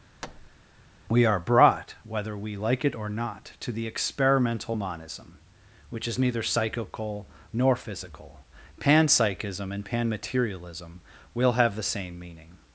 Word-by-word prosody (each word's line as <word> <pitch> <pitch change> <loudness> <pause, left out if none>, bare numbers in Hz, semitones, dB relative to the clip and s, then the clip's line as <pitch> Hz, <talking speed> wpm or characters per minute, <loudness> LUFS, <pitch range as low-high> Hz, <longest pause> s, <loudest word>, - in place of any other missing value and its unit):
We 120 +1 +5
are 105 -5 +3
brought, 120 +8 +5
whether 110 -1 -5
we 105 0 -7
like 125 +5 -1
it 145 - +2
or 105 -2 -6
not, 115 +3 -6
to 120 - -5
the 115 +1 -5
experimental 120 -1 +1
monism, 85 -7 -8 0.5
which 115 0 -5
is 115 - -4
neither 125 -3 +1
psychical 110 -2 -3 0.3
nor 130 +2 +4
physical; 105 -6 -12 0.4
panpsychism 105 - +4
and 100 0 -7
panmaterialism 100 -7 -4 0.3
will 125 +1 +3
have 120 -3 +3
the 110 - -5
same 90 -3 -3
meaning. 85 0 -16
110 Hz, 125 wpm, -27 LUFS, 100-120 Hz, 0.5 s, We